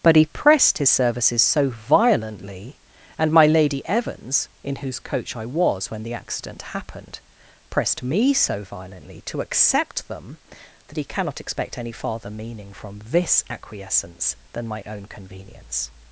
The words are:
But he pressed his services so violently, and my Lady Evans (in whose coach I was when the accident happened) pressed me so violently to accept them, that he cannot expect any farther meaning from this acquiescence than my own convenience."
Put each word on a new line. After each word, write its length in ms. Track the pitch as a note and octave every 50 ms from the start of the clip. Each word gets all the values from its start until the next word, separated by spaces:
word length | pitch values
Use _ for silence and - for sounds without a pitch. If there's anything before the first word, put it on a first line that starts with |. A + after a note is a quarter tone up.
| -
But 120 | E3+ D#3
he 100 | D#3 D#3
pressed 540 | - - - - D4 D#4 C#4+ - - - -
his 100 | C#3+
services 560 | - - - B2+ A#2+ A2+ A#2+ - - A#2+ A#2 -
so 260 | - - D3+ C#3+ C3+
violently, 1080 | A#2+ A2 G#2+ - D3 F3 A3+ B3 G3+ A2+ A2 A2 G#2+ F#2 F#2 G2+ G2 F#2 G2+ B2+ - _ _ _ _ - - - -
and 140 | - D#3+ D#3
my 140 | D#3 E3 D#3
Lady 400 | D3+ D#3 D#3+ D#3 C#3+ C#3+ C#3 -
Evans 640 | - F3+ A#3 A#3 - - - - A#2+ C#3 - - - _ _ -
(in 140 | C#3 C#3
whose 200 | - - C3+ B2+
coach 380 | - _ - - B2+ - - -
I 100 | A#2 A2+
was 460 | A#2 C3 E3 F3+ D3 G#2 F#2+ - -
when 120 | A2+ G#2+ A2
the 100 | A2+ A#2
accident 480 | G#2+ - - - - - - G2 -
happened) 580 | - - - F#2+ F#2 - - F#2 - - - - _ _ _ _ - - - _ _ _
pressed 320 | - D#3 A#2 - - -
me 320 | B2+ B2+ C#3+ G3 B3 C4+ C4+
so 300 | - - - A#2 G2+ G2+
violently 560 | - G2+ F#2 F#2 F#2 F#2+ F2+ D#2 F#2+ F2+ E2 -
to 160 | - - D3
accept 680 | A#2+ - - - - - - C#4+ - _ - - -
them, 300 | - G#2 D#2 D2+ G#2 D3+ - _ _ - - - - - _ _
that 80 | - D#3
he 80 | D#3 C#3+
cannot 380 | - - G3+ F3+ D#3 - -
expect 360 | - - - - - - -
any 140 | B2+ A#2 A#2
farther 380 | A2+ - - B2+ A2+ A2+ - A2
meaning 420 | G#2+ A2 A2 A#2 A#2 G#2+ G2 G2
from 300 | G2 - - G2+ G2+ G#2 G#2+
this 380 | A2+ C#3+ F3 F3+ - - - - -
acquiescence 840 | B2 - - - A2 G2+ F#2+ F#2+ - - - F2+ E2+ - - - - - - -
than 160 | - B2 A#2 A2+
my 160 | G#2+ G#2+ -
own 200 | - G#2+ G#2 G2
convenience." 840 | - - - F#2+ F#2+ F#2+ F#2+ G2 G2 F#2+ - - - - - - - - - - -